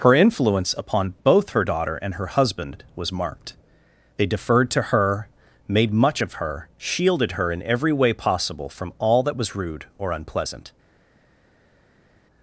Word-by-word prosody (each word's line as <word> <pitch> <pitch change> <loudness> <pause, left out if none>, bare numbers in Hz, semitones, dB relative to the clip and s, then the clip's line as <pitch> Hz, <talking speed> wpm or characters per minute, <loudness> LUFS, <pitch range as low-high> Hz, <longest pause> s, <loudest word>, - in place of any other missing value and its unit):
Her 125 0 +8
influence 120 - +4
upon 95 -3 -2
both 200 0 +5
her - - +2
daughter 80 0 -2
and 100 -2 -6
her 95 -1 -6
husband 105 - -1
was 85 +1 -4
marked. 90 -1 -6 0.6
They - - +1
deferred 125 +1 +2
to - - +1
her, 100 -1 +2 0.4
made 105 +2 +3
much 135 +8 +3
of - - -3
her, - - -7
shielded 175 -9 +1
her 90 -3 -1
in 85 +1 -5
every 120 +9 +1
way 130 -4 +4
possible 70 - -2
from 90 +4 -10
all 115 +3 +4
that 145 +1 -3
was 110 -5 -3
rude 80 -6 -7
or - - -4
unpleasant. - - -6
110 Hz, 155 wpm, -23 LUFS, 95-130 Hz, 0.6 s, Her